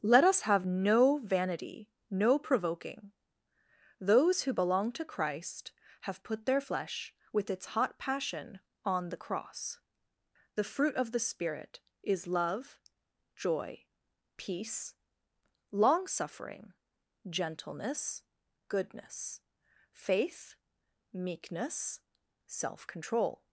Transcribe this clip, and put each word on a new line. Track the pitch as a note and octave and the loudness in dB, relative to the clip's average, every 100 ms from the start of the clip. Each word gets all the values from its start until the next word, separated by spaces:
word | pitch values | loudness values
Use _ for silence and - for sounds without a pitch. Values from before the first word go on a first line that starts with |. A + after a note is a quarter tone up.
Let | G#3 A#3+ | 8 8
us | F4 F#4+ | 8 4
have | - G3 | 4 4
no | F#3 F#3 G3 A3+ C4 D4 | 4 2 4 6 6 4
vanity, | G#3 F#3 F#3 E3+ A#2 - G#3 _ _ | 0 0 0 -4 -8 -12 -18 _ _
no | F#3+ G#3+ D4 | 2 4 4
provoking." | - A#3 E3+ E3+ - - G3+ _ _ _ _ _ _ _ _ _ | 2 0 2 -4 -8 -12 -18 _ _ _ _ _ _ _ _ _
Those | F#3+ A3+ E4 F#4 | 6 6 6 2
who | C#4 | 0
belong | G3 F3+ F#3 A3 | 0 2 2 0
to | A#3+ D#4+ | -4 -8
Christ | - D3+ D3 - - - _ - - | -2 -2 -2 -10 -12 -16 _ -20 -8
have | - F#3+ | -8 -8
put | - A3 | -8 -4
their | C4 C4+ | 0 0
flesh, | C#4 D3 D#3 - - _ _ | 0 -6 -4 -8 -10 _ _
with | G#3+ G3+ | -2 -2
its | F#3 - A3 | -6 -2 0
hot | B3 - | 0 -2
passion, | - C#4 - D#3+ - F#3+ _ _ | -4 -4 -4 -8 -10 -16 _ _
on | G3 F#3 F3 | -2 -2 -2
the | E3 | -8
Cross." | - F#3 - - - - _ _ _ _ _ _ _ - | -4 -4 -4 -12 -12 -12 _ _ _ _ _ _ _ -4
The | |
fruit | G#3 - D4 - | -4 0 0 2
of | A#3 | -2
the | A#3 | -2
Spirit | - - E3+ C#3+ - - _ _ | -4 -4 -4 -4 -12 -20 _ _
is | - F#3+ F3 | -2 -2 0
love, | F3 E3+ G#3 C4+ - _ _ _ _ _ - | 0 0 -2 -8 -20 _ _ _ _ _ -4
joy, | F#3 D#3+ E2+ - _ _ _ _ _ - | 0 0 -2 -12 _ _ _ _ _ -12
peace, | - F3+ A3 - - _ _ _ _ _ _ _ _ | -6 -6 -6 -8 -10 _ _ _ _ _ _ _ _
long | G3+ A3+ E4+ F#4 | 4 6 4 0
suffering, | - D#3+ - - - - _ _ _ _ _ F3+ | -4 -6 -6 -12 -12 -18 _ _ _ _ _ -8
gentleness, | D#3+ E3 D#3+ - C#3+ G3+ D4+ - - _ _ _ _ _ | -4 -2 -4 -10 -6 -6 -6 -8 -10 _ _ _ _ _
goodness, | G3+ F#3 - - - - - _ _ _ _ _ | -2 -2 -8 -16 -12 -12 -12 _ _ _ _ _
faith, | - - F#3+ D#4+ - - - _ _ _ _ _ | -8 0 2 0 -4 -20 -20 _ _ _ _ _
meekness, | F#3 F3+ E3+ - E3+ C4+ - - - _ _ _ _ _ | -8 -6 -8 -8 -6 -6 -6 -10 -12 _ _ _ _ _
self | - - - - | -8 -8 -8 -12
control." | F3 - A#3 G3 - _ | -12 -2 0 0 -2 _